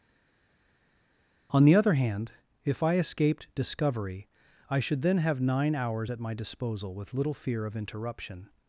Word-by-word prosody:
On 140 0 +8
the 155 +4 +10
other 210 -3 +6
hand, 115 -4 -1 0.3
if 140 -1 -2
I 160 +2 +3
escaped 155 -3 +1
discovery, 115 - -3 0.4
I 140 0 0
should 140 +2 -1
then 185 +4 +3
have 160 -4 0
nine 135 +4 +1
hours 115 -3 -3
at 120 -1 -6
my 115 -1 -5
disposal 110 -3 -6
with 100 +2 -11
little 140 +3 -1
fear 120 -6 -4
of 110 +1 -8
interruption. 105 -2 -8
130 Hz, 150 wpm, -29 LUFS, 110-150 Hz, 0.4 s, the